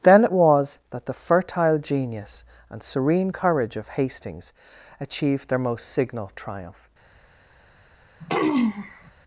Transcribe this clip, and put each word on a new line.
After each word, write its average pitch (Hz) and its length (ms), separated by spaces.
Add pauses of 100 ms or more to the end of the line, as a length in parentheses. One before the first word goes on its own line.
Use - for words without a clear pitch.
Then 202 220
it 220 80
was 151 460 (140)
that 123 140
the 127 80
fertile 170 680
genius 123 640 (260)
and 107 140
serene 170 480
courage 160 480
of 107 120
Hastings 110 640 (480)
achieved 139 500
their 127 100
most 120 300
signal 120 460
triumph. 95 540 (2250)